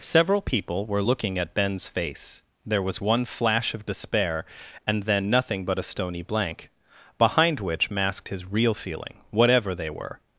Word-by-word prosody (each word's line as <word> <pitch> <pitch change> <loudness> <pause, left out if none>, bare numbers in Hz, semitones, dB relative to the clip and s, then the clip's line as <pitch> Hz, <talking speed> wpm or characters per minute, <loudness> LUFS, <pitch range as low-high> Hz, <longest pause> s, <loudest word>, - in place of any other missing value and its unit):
Several 185 +5 +4
people 100 - -2
were 100 -1 0
looking 105 -4 0
at 90 -1 -3
Ben's 100 -2 0
face. 85 -5 -5 0.2
There 105 -2 +1
was 95 +3 -3
one 115 +4 +2
flash 115 -1 +1
of 110 -1 -9
despair, 80 -2 -1 0.4
and 105 -1 +1
then 100 -1 +1
nothing 110 -7 +1
but 95 0 -1
a - - -2
stony 90 -3 -4
blank, 95 -3 -3 0.5
behind 160 -2 +5
which 85 -3 0
masked 100 -1 -1
his 95 -1 -8
real 110 +2 +3
feeling, - - -8
whatever 115 -4 +4
they 80 -2 -5
were. - - -9
100 Hz, 170 wpm, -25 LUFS, 95-115 Hz, 0.5 s, behind